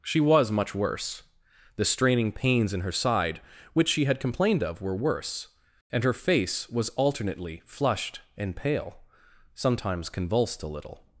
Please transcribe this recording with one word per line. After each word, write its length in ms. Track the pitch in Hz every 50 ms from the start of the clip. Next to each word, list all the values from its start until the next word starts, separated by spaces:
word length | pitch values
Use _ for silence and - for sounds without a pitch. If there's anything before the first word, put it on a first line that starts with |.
She 180 | _ - - 165
was 320 | 147 147 156 156 127 107
much 220 | 107 104 101 - -
worse. 500 | 98 101 76 57 - - - - - - _ _ _ _ _ _ _ _ - _
The 100 | - 104
straining 460 | - - - 131 127 127 120 113 107
pains 420 | - - - 131 127 120 110 98 101
in 80 | 90
her 100 | 87 95
side 500 | 87 - - 127 117 101 85 82 82 - - - - - - - -
which 160 | 160 165 -
she 160 | - 160 143
had 140 | 135 131 -
complained 440 | - 127 120 - 185 214 214 143 92
of 180 | 80 85 92
were 140 | 95 95 92
worse 540 | 98 123 147 - 71 - - - - - - _ _ _ _ _ _ _ _
and 120 | - 120 110
her 100 | 131 117
face 560 | - - - 180 131 92 - - - - -
was 200 | 117 117 110 113
alternately 720 | - - 135 143 139 - 110 98 82 - 90 82 80 82 _
flushed 560 | - - - 139 131 107 - - - - - - _ _
and 180 | - 104 95 87
pale, 460 | - - 143 135 104 95 - - - - _ _ _ _ _ - - - - _
sometimes 560 | - - 131 123 113 - 101 92 87 82 -
convulsed 540 | - 98 90 85 107 120 120 113 - - -
a 40 |
little. 360 | 78 76 76 - - - - _ _ _ -